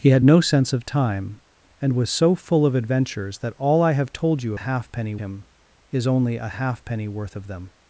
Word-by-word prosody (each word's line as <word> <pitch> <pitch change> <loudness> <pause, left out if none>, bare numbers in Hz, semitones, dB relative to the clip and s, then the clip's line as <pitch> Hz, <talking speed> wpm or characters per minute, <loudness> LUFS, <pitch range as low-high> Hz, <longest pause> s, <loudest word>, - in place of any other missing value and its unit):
He 140 - +7
had 130 -1 +6
no 155 +6 +9
sense 140 -6 +2
of 125 -3 -2
time, 105 -7 -3 0.4
and 135 -1 +1
was 125 -3 0
so 165 +2 +4
full 165 -4 +2
of 140 - +1
adventures 115 -5 -2
that 115 - -6
all 145 +5 +3
I 165 -1 +4
have 140 -2 -2
told 160 -4 -1
you 115 -3 -4
halfpenny 115 -2 -5
him 100 -1 -10 0.5
is 130 -2 -2
only 125 -3 +1
a 115 - -8
halfpenny 115 -1 -6
worth 105 -1 -9
of 100 -1 -12
them. 95 -1 -13
125 Hz, 205 wpm, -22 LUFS, 105-140 Hz, 0.5 s, no